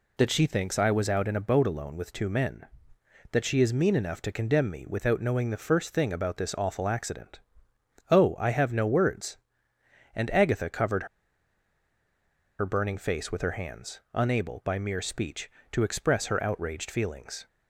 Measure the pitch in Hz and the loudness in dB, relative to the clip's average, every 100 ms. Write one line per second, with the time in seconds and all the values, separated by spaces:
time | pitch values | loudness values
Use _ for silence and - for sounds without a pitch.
0 | _ - 123 - 156 101 95 - 107 107 | _ 2 2 4 2 2 -2 2 4 4
1 | 104 98 101 104 101 131 123 76 73 82 | 2 0 0 -2 2 4 4 -2 -8 -8
2 | 90 - 101 107 117 58 - - - - | -8 -4 -2 0 -2 -6 -20 -20 -20 -20
3 | _ - - 120 - 135 120 123 185 180 | _ -20 -2 -2 0 4 4 4 4 4
4 | 90 82 - - 113 151 127 76 - 101 | 0 -4 -6 -4 2 2 2 -4 -6 -2
5 | 123 117 120 123 120 107 - 165 - - | 0 0 0 -2 -2 -4 2 2 2 -2
6 | 135 87 92 - 92 - 95 - 95 117 | 0 0 -4 -2 -6 -2 -4 -2 -2 -2
7 | - 69 - - _ - _ _ _ _ | -6 -10 -12 -20 _ -20 _ _ _ _
8 | _ 180 123 - 113 120 135 117 110 143 | _ 6 6 4 0 2 2 2 2 4
9 | 180 - - - _ _ _ _ _ _ | 2 0 -12 -14 _ _ _ _ _ _
10 | _ - 117 180 190 101 85 - 110 101 | _ -6 0 4 4 2 -2 -2 0 0
11 | - _ _ _ _ _ _ _ _ _ | -4 _ _ _ _ _ _ _ _ _
12 | _ _ _ _ _ - 98 101 101 98 | _ _ _ _ _ -6 -2 0 -2 -4
13 | - 85 - 90 92 - 85 57 - - | -4 -4 -4 -4 -2 -4 -10 -10 -16 -18
14 | _ - 123 123 95 - - 95 101 92 | _ -2 0 0 -2 -6 -4 -2 -2 -4
15 | - - 85 - - - _ - 110 - | -6 -4 -6 -6 -14 -18 _ -2 0 0
16 | - 120 - 104 107 104 82 80 - 120 | 0 0 0 -2 -2 -2 -4 -6 -6 -4
17 | 101 71 - - - _ | -4 -6 -14 -14 -16 _